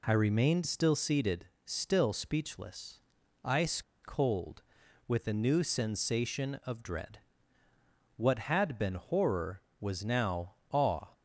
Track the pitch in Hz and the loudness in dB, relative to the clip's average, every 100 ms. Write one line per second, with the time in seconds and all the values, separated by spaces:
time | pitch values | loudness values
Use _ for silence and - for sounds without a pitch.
0 | - 110 107 107 131 170 165 - 160 147 | 2 4 4 4 4 2 0 2 4 4
1 | - 147 104 87 - _ - - - 190 | 2 2 2 -2 -6 _ -10 -8 0 2
2 | 120 98 - 156 156 - 98 - - - | 2 0 -2 -4 -4 -12 -14 -14 -18 -20
3 | _ _ _ _ 131 139 170 - - _ | _ _ _ _ -2 0 0 -4 -10 _
4 | - - 131 98 78 - _ _ - _ | -8 0 0 0 -4 -14 _ _ -20 _
5 | - 117 - 107 117 160 165 - 110 104 | -2 -2 0 0 2 2 2 -2 -2 -2
6 | - 117 120 - 135 139 - 117 113 80 | -2 0 0 -2 -6 -6 -8 -8 -6 -6
7 | - - _ _ _ _ _ _ _ _ | -6 -16 _ _ _ _ _ _ _ _
8 | _ - 120 120 120 170 196 110 101 90 | _ -2 0 0 0 0 0 0 -2 -2
9 | - 180 175 92 85 92 _ _ 101 90 | -2 0 2 0 -2 -8 _ _ -6 -4
10 | 104 123 107 87 87 _ _ 147 131 82 | -2 0 0 -2 -6 _ _ 0 2 0
11 | - _ | -6 _